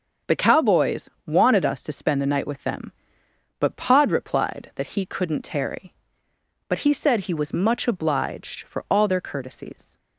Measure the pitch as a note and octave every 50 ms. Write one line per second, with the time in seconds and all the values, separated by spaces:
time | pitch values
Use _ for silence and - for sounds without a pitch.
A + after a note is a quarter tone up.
0 | _ _ _ _ _ - D#3+ - - G#3 B3 D#4 C#4+ A3 F#3+ D#3+ C#3+ B2+ B2+ -
1 | - - _ _ _ - D3+ F3 G#3 B3+ A#3+ F#3+ D3+ C3+ A#2+ - - - D3 -
2 | - D#3+ D3 C#3 C#3 C#3 C#3+ C#3+ - - C#3+ - _ C3 A#2+ - - - _ _
3 | _ _ _ _ _ _ _ _ _ _ _ _ E3 C#3 - - - - B3+ C#4+
4 | D4 A3 E3+ C3 _ - - C3+ A#2 E2 - - - - _ - C#3 - - G3+
5 | F#3 _ - - F#3 D#3 D#3 - - - - D3 C3+ F2+ - - - F3+ _ _
6 | _ _ _ _ _ _ _ _ _ _ _ _ _ _ F3+ - - C#4+ D4 -
7 | - D4+ B3 G#3+ F3 - E3+ D3+ D3 - - E3+ F#3+ A3 A#3+ - - - G3+ -
8 | D#3 D#3 C#3+ C3+ C3 - - - - - - - - _ - - - _ F3 G#3
9 | G#3+ G3+ F#3 F3+ - - - C#3 B2+ - - - - - - _ - _ _ _
10 | _ _ _